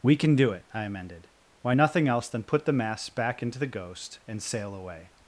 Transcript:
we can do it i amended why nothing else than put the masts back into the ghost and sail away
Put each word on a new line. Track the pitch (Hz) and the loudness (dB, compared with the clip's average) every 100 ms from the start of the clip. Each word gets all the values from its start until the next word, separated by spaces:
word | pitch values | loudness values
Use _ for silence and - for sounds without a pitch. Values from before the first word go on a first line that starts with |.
we | 123 | 6
can | 147 160 | 6 6
do | 139 131 | 6 4
it | 90 - | 2 -8
i | 110 | -8
amended | 104 98 90 85 - _ _ _ | -6 -6 -10 -14 -20 _ _ _
why | 123 | 0
nothing | 127 151 175 147 | 4 4 4 2
else | 120 - | 2 -2
than | 117 | -8
put | 107 151 | -2 0
the | 156 | 2
masts | 139 110 110 - | 0 -2 -6 -8
back | - 117 120 | -4 -4 -2
into | 120 127 | -6 -4
the | 139 | -6
ghost | 110 90 90 - - - | -6 -10 -14 -16 -16 -12
and | 107 | -10
sail | - 113 101 | -6 -6 -6
away | 98 92 82 90 _ | -10 -12 -14 -18 _